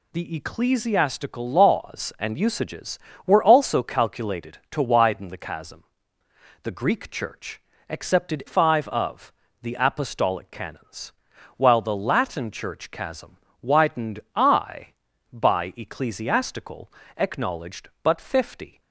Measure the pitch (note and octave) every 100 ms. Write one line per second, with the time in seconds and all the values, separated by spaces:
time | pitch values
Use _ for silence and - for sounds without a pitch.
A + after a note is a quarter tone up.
0 | _ F3 E3 D#3+ - - B3 B3+ A#3 G3
1 | C#3+ - C#3 B2 B2 D3 G3 G#2+ - -
2 | - - G#2+ A2+ A3 - C3 E2 - -
3 | - - - G3+ G3 B3+ C4+ C3+ - -
4 | A2+ - A2 F2+ D#2+ - _ D#3 A#2+ A#2+
5 | A2+ G2+ G2 F2+ - E2 D#2+ D#2+ _ _
6 | _ _ _ _ - _ - F2 C3+ A3
7 | - - E2 - - - _ _ _ D#3
8 | - F3+ F3 D3 - - D#3+ D#3 C3 A#2
9 | E2+ - - _ _ _ A#2+ A#2 B2+ -
10 | C#3 - F#2+ F#2 - - F2 D#2 _ -
11 | - _ _ _ - _ C3 A#2 G#2+ G2+
12 | G#2 F#3+ C4+ - A2+ - G2+ E2 - -
13 | F2 D#2+ E2 _ _ _ B2 D3 D#3 B2+
14 | A2 G#2 _ - C4+ B3+ - - - _
15 | _ _ _ A#2+ A#2+ F2+ F2 G#2 A2 -
16 | B2+ G#2+ A2 A3+ B3+ - - - - -
17 | - - F#3+ - G#2+ E2 E2+ - - _
18 | D#3 E3+ - C4 - - - _ _